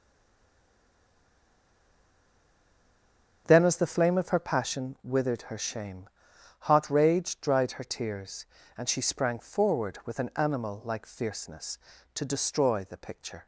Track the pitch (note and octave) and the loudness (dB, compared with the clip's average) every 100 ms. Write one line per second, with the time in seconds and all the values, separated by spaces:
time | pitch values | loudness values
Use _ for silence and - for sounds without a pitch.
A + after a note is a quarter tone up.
0 | _ _ _ _ _ _ _ _ _ _ | _ _ _ _ _ _ _ _ _ _
1 | _ _ _ _ _ _ _ _ _ _ | _ _ _ _ _ _ _ _ _ _
2 | _ _ _ _ _ _ _ _ _ _ | _ _ _ _ _ _ _ _ _ _
3 | _ _ _ _ - D#3+ F3 - E3 - | _ _ _ _ 6 8 8 2 -2 2
4 | E3+ F3+ F3 F3 - C#3 - C#3 C3 C3+ | 2 2 0 -2 0 -2 -2 -6 -8 -10
5 | B2 C3 B2+ A#2 - A2 - A#2 G2+ F#2 | -2 0 0 -4 -6 -10 -8 -8 -10 -12
6 | F#2+ _ _ - - _ - D3+ - C#3+ | -18 _ _ -20 -20 _ 2 2 4 4
7 | D#3 F3 F3 - - C3+ B2+ - B2+ - | 6 4 -2 -6 0 2 0 -4 -10 -6
8 | A2+ G2+ F#2+ - - - - - B2 - | -4 -6 -10 -16 -18 -20 -20 -8 -4 -2
9 | - - B2+ A#2 - - G#3 D3 G2+ - | -4 0 -2 -2 -6 0 2 2 -2 -6
10 | - A#2 A#2+ - D3+ C3+ A2 G2+ A#2 A2 | -8 -6 -4 0 0 0 -4 -8 -6 -6
11 | - - A2+ - - D#2 - - - - | -8 -6 -6 -4 -14 -14 -12 -14 -16 -20
12 | _ - C3+ C#3 - - C3+ G#2+ F#2+ - | _ -8 -4 -2 -2 2 2 2 -4 -14
13 | - - - - | -14 -14 -14 -14